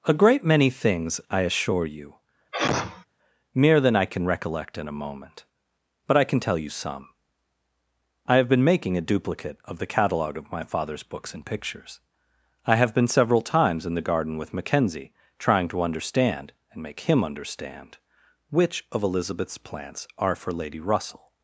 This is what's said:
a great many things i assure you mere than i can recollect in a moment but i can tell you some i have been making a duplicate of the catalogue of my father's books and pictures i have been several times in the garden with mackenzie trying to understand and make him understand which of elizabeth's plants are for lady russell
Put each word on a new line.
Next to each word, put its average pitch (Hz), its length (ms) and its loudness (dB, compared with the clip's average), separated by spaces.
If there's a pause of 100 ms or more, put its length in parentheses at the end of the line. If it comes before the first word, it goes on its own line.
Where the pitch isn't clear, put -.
a 156 100 4
great 220 280 6
many 151 280 6
things 87 580 -2
i 95 120 2
assure 90 440 0
you 73 300 -12 (1400)
mere 147 280 6
than 123 120 4
i 95 120 4
can 90 200 -4
recollect 80 520 -2
in 76 100 -8
a 73 140 -10
moment 69 420 -12 (640)
but 143 80 2
i 139 80 4
can 131 160 0
tell 95 180 0
you 76 120 -6
some 69 400 -10 (1160)
i 127 120 4
have 127 100 4
been 127 160 4
making 151 320 2
a 82 120 -2
duplicate 92 580 -2
of 87 140 -12
the - 120 -8
catalogue 82 460 0
of 76 120 -14
my 82 140 -6
father's 76 400 -6
books - 300 -12
and 80 120 -14
pictures - 540 -10 (680)
i 113 120 4
have 117 160 2
been 120 160 4
several 117 320 4
times 87 440 0
in 85 100 -4
the 82 120 -4
garden 80 300 -2
with 78 160 -8
mackenzie 90 580 -2 (260)
trying 95 300 2
to 90 140 -4
understand 82 720 -2 (180)
and 76 100 -14
make 76 200 -14
him 147 200 2
understand 71 760 -10 (520)
which 170 420 0
of 107 100 -2
elizabeth's 92 560 -2
plants - 480 -14 (120)
are 95 180 0
for - 160 -8
lady 80 260 -8
russell - 540 -4 (120)